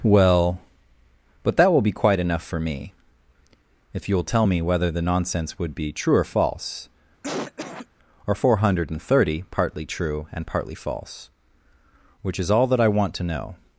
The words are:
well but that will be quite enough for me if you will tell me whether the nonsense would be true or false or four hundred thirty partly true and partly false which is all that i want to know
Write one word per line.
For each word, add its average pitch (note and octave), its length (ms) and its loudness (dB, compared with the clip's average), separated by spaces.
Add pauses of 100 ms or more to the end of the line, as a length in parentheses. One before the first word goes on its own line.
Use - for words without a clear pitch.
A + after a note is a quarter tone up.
well F2+ 560 4 (840)
but A2 140 0
that F#3 140 6
will D3 120 4
be G#2 80 2
quite G2+ 280 2
enough E2+ 220 -2
for - 180 -8
me D#2 360 -6 (960)
if - 160 -8
you G2+ 60 2
will F2+ 80 0
tell A2 240 2
me F2+ 160 2
whether F2 280 0
the E2 120 -2
nonsense F2 560 -2
would E2 160 -4
be D2+ 180 -4
true - 220 0
or F#2 100 4
false - 640 -4 (1400)
or G#2 80 0
four A#2+ 220 2
hundred F2+ 340 0 (100)
thirty F2+ 500 0
partly D#2 360 -4
true D2+ 440 -6
and E2+ 160 -8
partly D#2 280 -4
false - 560 -10 (920)
which G2 180 -4
is F2+ 120 -2
all A#2+ 160 4
that A#2+ 140 2
i A2+ 80 6
want G2+ 260 0
to - 80 -6
know D#2+ 340 -6 (220)